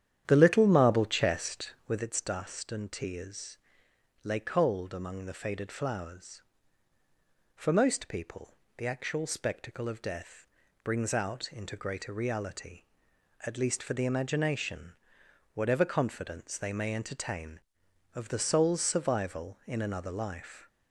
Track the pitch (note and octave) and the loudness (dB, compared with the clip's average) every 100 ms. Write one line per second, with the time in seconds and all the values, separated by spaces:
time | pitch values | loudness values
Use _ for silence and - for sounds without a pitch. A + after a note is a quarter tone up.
0 | _ _ - C#3 E3+ A3 G#3+ D#3+ B2+ A2 | _ _ 4 10 10 10 8 10 8 6
1 | G#2+ - G2 E2 - - - - - A2 | 2 4 2 2 -4 -10 -12 -14 -4 -4
2 | A2+ - - F#2+ F#2 - - A2 G#2 - | -2 -4 -2 -6 -6 -12 -8 -6 -6 -6
3 | G2 F2 F#2 G2+ - - _ _ _ _ | -6 -6 -10 -12 -14 -16 _ _ _ _
4 | _ _ G#2 G#2+ - F3 D3+ F#2+ F#2 F#2 | _ _ -4 -4 0 2 4 2 -4 -8
5 | F#2 F#2+ F#2+ - G#2+ G2+ G2 - C#3 G#2 | -6 -8 -8 -6 -6 -4 -8 -4 -4 -4
6 | E2+ F2+ - - _ _ _ _ _ _ | -8 -14 -18 -20 _ _ _ _ _ _
7 | _ _ _ _ _ _ - F3 C4 - | _ _ _ _ _ _ 2 4 4 2
8 | - F#2+ E2 - D#2 _ _ - A#2+ C3 | -6 -8 -8 -14 -18 _ _ -8 -6 -6
9 | - D#3 D#3 - A2+ G2+ - - A#2 A2 | -4 -4 -4 -2 -2 -2 -10 -6 -6 -4
10 | G#2 E2+ - - _ _ _ _ - A2+ | -6 -8 -10 -20 _ _ _ _ -2 0
11 | A2 A#2+ G2 B2+ - A#2+ G2 G#2 G2 G2 | 2 0 0 -6 -10 -10 -10 -6 -6 -6
12 | - G#2 A#2+ A2 G2 - - E2+ _ _ | -6 -4 -2 -2 -4 -8 -14 -18 _ _
13 | _ _ _ _ - A#2 B2+ - - B2+ | _ _ _ _ -8 -2 0 -2 -4 0
14 | B2+ C3 C3+ D3+ D#3 C#3+ - D#2 E2 - | 0 0 0 0 0 0 -4 -8 -14 -20
15 | _ _ - _ _ - A2 C3 F3 - | _ _ -20 _ _ -2 2 4 4 2
16 | A2+ - F2+ E2 - - G2+ G2+ G#2+ A2 | 0 -2 -10 -10 -10 -8 -4 -4 -2 -4
17 | G#2+ C3+ - F#2 D#2+ E2 _ _ _ _ | -6 -8 -6 -6 -8 -14 _ _ _ _
18 | _ B2 A2 A#2 - D#3 D#3+ E3+ - F3 | _ -12 -6 -4 2 4 4 4 0 0
19 | D3 A2+ F#2+ E2 F2 F#2+ - A#2+ G#2+ F#2+ | 2 0 0 -6 -10 -14 -6 -4 -2 -4
20 | F2+ F#2 A2 F2 - - - _ _ | -4 -6 -6 -8 -12 -18 -20 _ _